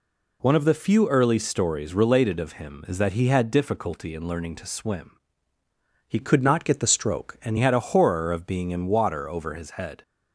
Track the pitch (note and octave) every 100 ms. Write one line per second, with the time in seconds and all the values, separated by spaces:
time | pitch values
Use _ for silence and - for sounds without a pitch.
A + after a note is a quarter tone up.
0 | _ _ _ _ B2+ D#3 D3 D3+ - G#3+
1 | G#3 C#3 A#2+ A2+ - - F2 D2+ D#2 F2+
2 | A2+ B2+ A#2 E2+ D#2 - D2+ C#2 - F#2
3 | G2+ G2+ B2+ C3+ A2+ C#3 C#3 - F2+ E2+
4 | E2+ D#2+ E2+ E2+ E2+ D#2 - - A2 F2+
5 | C#2 _ _ _ _ _ _ _ _ _
6 | _ - - D3 C3+ D#3+ - C#3+ A#2 -
7 | A2+ D2 - - A2+ A2 C3 B2 - F#3+
8 | D3+ E2+ E2 E2+ E2+ F#2 F2+ F2 F2+ A2
9 | G#2+ D2+ C#2+ E2+ D#2 D#2 D2+ - E2+ -
10 | _ _ _